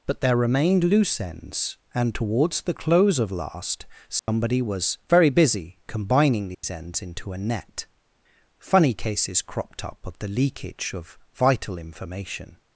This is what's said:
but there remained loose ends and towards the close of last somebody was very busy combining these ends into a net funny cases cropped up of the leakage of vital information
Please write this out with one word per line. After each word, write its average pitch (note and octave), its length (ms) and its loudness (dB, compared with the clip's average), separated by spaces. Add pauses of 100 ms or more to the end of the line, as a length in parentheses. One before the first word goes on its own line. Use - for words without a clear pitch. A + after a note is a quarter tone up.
but - 160 -4
there B2+ 160 2
remained C#3+ 460 4
loose F#3+ 380 2
ends E2 560 -8 (160)
and A#2+ 220 0
towards A#2+ 460 0
the F3 120 -2
close E3+ 460 4
of G#2 120 0
last F2 540 -6 (240)
somebody A2+ 520 0
was G2+ 360 -4 (120)
very E3+ 200 6
busy B2 580 2
combining A2 600 2
these F#2 240 -10
ends E2+ 300 -8
into F#2 320 -10
a F#2 40 -8
net G2+ 480 -6 (760)
funny E3 340 4
cases - 480 -2
cropped - 420 -8
up - 200 -12
of A2 160 -10
the G#2 80 -6
leakage G#2 680 -4
of E2+ 260 -12 (140)
vital B2 440 0
information F2 840 -12 (140)